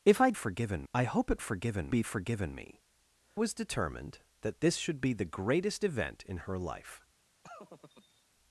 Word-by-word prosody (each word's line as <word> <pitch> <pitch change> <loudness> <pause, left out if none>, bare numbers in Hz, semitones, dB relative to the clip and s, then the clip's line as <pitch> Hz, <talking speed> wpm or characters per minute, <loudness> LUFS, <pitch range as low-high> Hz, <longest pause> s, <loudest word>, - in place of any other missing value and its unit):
If 205 +4 +9
I 260 0 +9
forgiven 100 - -3
I 125 0 +5
hope 240 - +1
it 240 - +1
forgiven 105 0 -3
be 120 -3 +3
forgiven 105 - -3
me 65 - -15 0.5
was 220 0 +1
determined 95 - -4 0.2
that 110 - -4
this 165 +2 +5
should 165 -6 -2
be 130 -1 +3
the 100 -6 -4
greatest 175 - +2
event 155 - -1
in 95 -2 -6
her 95 +2 -6
life. 90 -2 -8
115 Hz, 155 wpm, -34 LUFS, -, 0.5 s, If